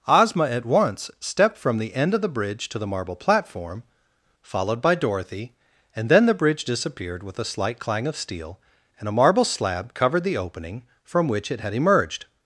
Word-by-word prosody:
Ozma 215 -8 +6
at 120 -3 -3
once - - +1
stepped - - +2
from 120 - -1
the 110 0 -5
end 145 +10 0
of 230 - +2
the 210 -10 -3
bridge 105 +1 -4
to 115 - -7
the 105 - -6
marble 95 -2 -6
platform, 90 +7 -1 0.6
followed 110 +5 -4
by 170 +5 +5
Dorothy, 100 - -5 0.4
and 110 +1 -5
then 215 - +8
the 230 - +5
bridge 155 -5 0
disappeared 120 - -5
with 95 -2 -14
a 115 - -5
slight 110 +1 -4
clang 115 +2 -3
of 155 - -4
steel 85 - -9 0.4
and 105 - -9
a 105 +2 -4
marble 245 - +6
slab 95 - -3
covered 150 +8 +1
the 195 -2 -1
opening 90 +6 -9 0.2
from 175 -1 0
which 105 -2 -3
it 135 - -4
had 105 -2 -6
emerged. 200 - +2
115 Hz, 195 wpm, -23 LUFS, 100-155 Hz, 0.6 s, then